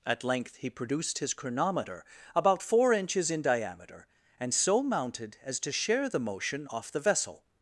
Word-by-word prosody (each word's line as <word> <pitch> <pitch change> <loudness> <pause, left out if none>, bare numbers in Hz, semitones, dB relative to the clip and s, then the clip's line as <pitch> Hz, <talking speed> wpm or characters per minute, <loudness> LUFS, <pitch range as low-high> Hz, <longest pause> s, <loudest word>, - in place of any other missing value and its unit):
At 120 - -1
length 125 -1 -2
he 130 - -6
produced 140 +6 -3
his 145 - -1
chronometer, 135 +9 -3 0.3
about 190 -1 +4
four 235 +4 +5
inches 185 -4 +1
in 160 -1 -1
diameter, 105 - -2 0.3
and 125 0 -4
so 200 - +5
mounted 120 - -3
as 130 -1 -3
to 145 - -2
share 245 - +1
the - - -1
motion 120 +7 -4
off 115 -1 -8
the - - -3
vessel. - - +1
140 Hz, 175 wpm, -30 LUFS, 120-190 Hz, 0.3 s, four